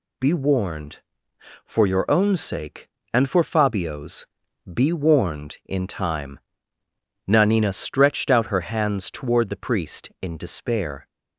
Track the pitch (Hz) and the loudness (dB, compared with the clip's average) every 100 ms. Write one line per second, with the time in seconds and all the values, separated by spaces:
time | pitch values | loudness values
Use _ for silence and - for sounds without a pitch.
0 | _ _ 131 165 139 135 95 78 73 - | _ _ 0 2 2 2 0 -4 -10 -16
1 | _ _ _ _ - - _ - 101 92 | _ _ _ _ -20 -20 _ 2 4 2
2 | - 156 208 190 - 78 78 - - _ | 2 2 2 0 -2 -4 -8 -12 -20 _
3 | _ 120 135 180 165 160 139 107 82 73 | _ 0 2 2 2 2 2 0 -4 -6
4 | 78 - - _ _ _ 98 87 143 165 | -10 -12 -16 _ _ _ -8 0 0 2
5 | 147 147 92 73 73 - - 92 90 - | 4 4 2 -2 -8 -14 -6 -4 -4 -2
6 | 92 78 69 69 _ _ _ _ _ _ | -2 -2 -6 -14 _ _ _ _ _ _
7 | _ _ - 110 107 110 104 95 - 131 | _ _ 2 4 4 4 2 -2 -2 2
8 | 143 - - 123 110 98 90 110 104 101 | 2 2 2 2 2 -4 -2 -4 -2 -2
9 | - - 127 120 107 98 - 113 78 - | -4 -6 0 0 0 -4 -2 -2 -2 -8
10 | - _ 90 80 - - - 117 80 69 | -10 _ -8 -6 -6 -6 -2 -2 -2 -8
11 | _ _ _ | _ _ _